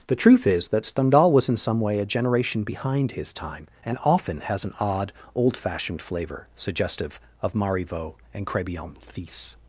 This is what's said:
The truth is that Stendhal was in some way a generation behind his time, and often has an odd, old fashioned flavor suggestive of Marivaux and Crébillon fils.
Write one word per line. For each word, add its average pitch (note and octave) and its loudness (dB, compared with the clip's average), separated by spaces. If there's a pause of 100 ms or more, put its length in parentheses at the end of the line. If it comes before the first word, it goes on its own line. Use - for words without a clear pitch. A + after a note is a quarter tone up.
The C3 2
truth B3 8
is F2+ 4
that A2 0
Stendhal C#3+ 4
was B2+ 4
in A#2+ 4
some A2+ 0
way G#2 0
a G2+ -2
generation A#2+ 0
behind C3+ -2
his - -2
time, D2+ -10 (180)
and A#2+ -4
often C#3+ 0
has G2+ -2
an G2+ -6
odd, G2 -2 (240)
old B2 2
fashioned E2+ -6
flavor E2 -8
suggestive F2 -4 (220)
of G2 -4
Marivaux F#2 -4 (180)
and G2 -8
Crébillon E2+ -6
fils. - -4 (120)